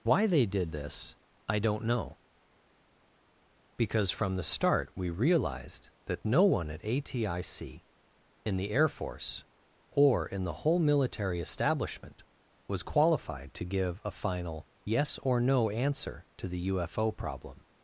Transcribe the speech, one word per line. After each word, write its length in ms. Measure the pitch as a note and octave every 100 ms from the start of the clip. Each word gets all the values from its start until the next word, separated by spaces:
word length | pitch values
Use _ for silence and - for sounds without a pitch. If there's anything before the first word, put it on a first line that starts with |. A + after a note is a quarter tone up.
Why 220 | A2+ D3+
they 220 | A3 E3 A2
did 240 | G2 E2+
this 440 | D2+ C#2+ - - - _ _ -
I 120 | G#2+
don't 240 | G#2+ G#2+
know, 340 | A2 A#2+ C#2+ - _ _ _ _ _ _ _ _ _ _ _ _ _ _ _ -
because 360 | A2 A2 G2+
from 240 | - G2 F#2
the 80 |
start 480 | - - F3+ G#2+ C2+
we 160 | - F2+
realized 800 | E2+ C#3 F3 E2 B1+ - - - _ -
that 180 | F2
no 200 | G#2+ C3
one 260 | G3 A2 D#2
at 140 | D2+
ATIC, 1000 | G#2+ C3 C#3 B2+ G#2 F2 - - C2+ D2 _ _ _ _ _ _ A2
in 100 | F#2+
the 140 | F#2+
Air 180 | A2+ D#3
Force, 580 | - C#2+ B1+ - - - _ _ _ _
or 380 | - C#3+ G2+ -
in 160 | G2
the 180 | F#2 E2+
whole 160 | D3+ F3
military 640 | D3+ D3 C3 - G2 F2
establishment 840 | E2 - B2 D#3 G2 - - - - _ _ _ -
was 240 | G2 -
qualified 600 | C#3+ D#3+ D#3 - C#2 C#2 -
to 200 | F2+ F#2+
give 240 | F#2 F2
a 80 | -
final 560 | - G2+ F2+ F2 D#2+ - _ -
yes 320 | A2+ D3+ -
or 160 | C3 B2
no 320 | B2 C3+ A2
answer 560 | A2 C#3 C#3+ - C#2+ - -
to 80 | F#2
the 140 | F2
U 200 | F#2 F#2+
F 200 | F2 -
O 100 | A2
problem. 560 | - E2+ C#2 D2 - - _